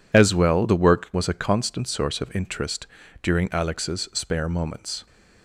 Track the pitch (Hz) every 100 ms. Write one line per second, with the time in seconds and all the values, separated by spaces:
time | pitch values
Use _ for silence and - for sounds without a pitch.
0 | _ 110 101 90 87 82 113 90 87 87
1 | - 90 90 85 - 104 120 - - -
2 | 73 - - 95 92 - - - - -
3 | - - - 85 90 85 82 80 - 90
4 | - - - 82 80 87 80 - - -
5 | - _ _ _